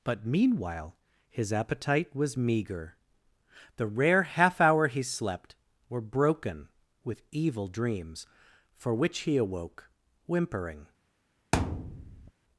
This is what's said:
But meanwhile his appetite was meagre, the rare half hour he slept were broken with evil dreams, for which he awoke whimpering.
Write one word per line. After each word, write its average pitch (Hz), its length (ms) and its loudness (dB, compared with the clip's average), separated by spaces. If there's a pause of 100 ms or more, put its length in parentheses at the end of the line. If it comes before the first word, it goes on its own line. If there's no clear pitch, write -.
But 104 220 -4
meanwhile 113 720 0 (320)
his 107 240 -2
appetite 143 600 -2
was 135 240 -2
meagre, 107 580 -2 (800)
the 113 120 -2
rare 156 360 4
half 175 360 2
hour 156 280 6
he 131 160 -2
slept - 520 -6 (340)
were 120 120 -6
broken 113 680 0 (340)
with 110 180 -6 (100)
evil 131 360 -2
dreams, 92 580 -4 (500)
for 120 180 -2
which 147 260 0
he 147 180 0
awoke 92 520 -4 (360)
whimpering. 90 640 -4 (1700)